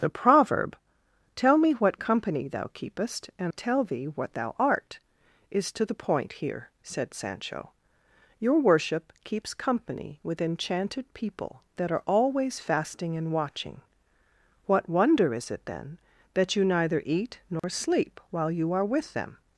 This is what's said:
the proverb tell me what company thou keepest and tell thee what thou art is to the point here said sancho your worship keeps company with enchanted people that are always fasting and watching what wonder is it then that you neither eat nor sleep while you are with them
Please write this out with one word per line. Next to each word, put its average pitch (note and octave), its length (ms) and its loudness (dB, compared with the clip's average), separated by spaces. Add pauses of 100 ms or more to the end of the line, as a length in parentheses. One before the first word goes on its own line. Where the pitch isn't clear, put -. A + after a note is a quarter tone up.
the D#3 80 2
proverb - 640 4 (600)
tell C#4 240 4
me D#4+ 140 6
what G#3+ 260 2
company G#3+ 480 -2
thou - 260 -8
keepest - 640 -8
and F3+ 160 -4
tell B3 380 -2
thee C3 220 -6
what C3+ 260 -6
thou A2+ 260 -4
art - 400 0 (520)
is G3 200 -2
to - 140 -2
the G#3+ 100 -4
point - 480 -2
here - 280 -8 (120)
said - 300 -6
sancho - 580 -8 (720)
your C4 180 4
worship E3 540 2 (100)
keeps - 300 -6
company - 680 -4
with E3 200 -4
enchanted F3+ 720 -4
people - 500 -8 (140)
that E3+ 160 -2
are - 140 0
always C4 520 2
fasting D#3+ 560 -2
and D#3+ 160 -4
watching - 500 -4 (840)
what F#3+ 240 2
wonder F#3+ 440 4
is A#2 160 -6
it - 160 -6
then C3 320 -10 (360)
that F#3 240 0
you G3 80 4
neither E3 400 2
eat F3 340 -2 (100)
nor F3 200 -4
sleep - 500 -2 (120)
while D#3+ 200 0
you E3+ 220 0
are F#3+ 120 2
with B3 280 -2
them - 240 -6 (220)